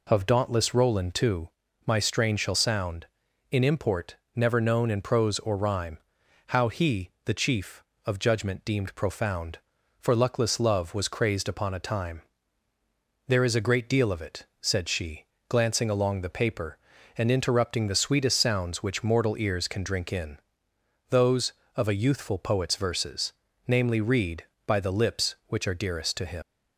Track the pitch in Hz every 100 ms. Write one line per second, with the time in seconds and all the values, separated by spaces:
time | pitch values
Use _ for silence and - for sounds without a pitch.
0 | - 110 95 123 131 117 - 120 127 104
1 | 90 - 123 90 82 _ _ _ - 110
2 | - - 110 104 - 92 - 107 90 82
3 | - _ _ _ _ 135 127 160 - 90
4 | - - _ 120 117 117 113 117 117 101
5 | - 117 110 101 110 101 104 98 85 80
6 | _ _ _ _ - 127 120 - 165 104
7 | 90 _ - 113 - 117 - - _ _
8 | - 98 120 110 98 95 - 104 92 -
9 | 98 - 110 90 82 - _ _ _ _
10 | - 117 123 - 113 - 117 101 85 104
11 | - - 110 98 - - 101 92 - 107
12 | 87 82 _ _ _ _ _ _ _ _
13 | _ _ - 127 123 113 110 123 113 135
14 | 113 87 78 - - _ - 104 85 -
15 | 82 76 _ _ _ 120 113 - 113 101
16 | 101 98 90 - 117 - 80 - _ -
17 | - - 117 131 131 120 117 117 107 95
18 | - 139 131 - 123 101 87 87 101 -
19 | 110 117 110 107 104 90 - 104 90 95
20 | 87 95 78 71 _ _ _ _ _ _
21 | _ 127 127 127 - _ _ - 107 101
22 | 123 139 - 98 - 101 85 - 95 82
23 | 73 64 - _ _ _ - 123 123 113
24 | 107 131 90 82 - _ - 104 95 98
25 | 113 - - - _ 110 - 87 98 82
26 | - - 85 82 - _ _